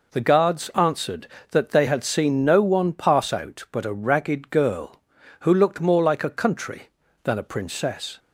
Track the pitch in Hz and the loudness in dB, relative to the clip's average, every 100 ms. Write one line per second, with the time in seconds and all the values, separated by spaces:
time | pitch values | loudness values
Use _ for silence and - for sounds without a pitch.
0 | _ 135 117 147 170 170 - - 170 - | _ -2 4 4 4 -2 -4 0 0 0
1 | - 85 - - _ 156 - 156 139 139 | -8 -10 -12 -20 _ -2 2 0 2 -2
2 | - - 151 135 139 180 208 185 180 165 | -2 -2 0 0 4 4 4 0 0 0
3 | 175 143 - 101 76 - - 117 104 101 | 2 2 0 -8 -8 -16 -8 -6 -6 -4
4 | 110 147 147 143 - 156 139 87 - - | 0 0 0 -6 -2 0 0 -2 -10 -18
5 | _ _ - - 165 185 196 - 175 175 | _ _ -20 -4 2 4 4 2 2 2
6 | 165 151 147 - 226 - - 110 - _ | 2 0 -4 -2 -2 -2 -8 -14 -18 _
7 | _ _ - 110 - 113 92 - 143 - | _ _ -4 -4 -4 -8 -8 -6 -6 -6
8 | - - _ | -14 -16 _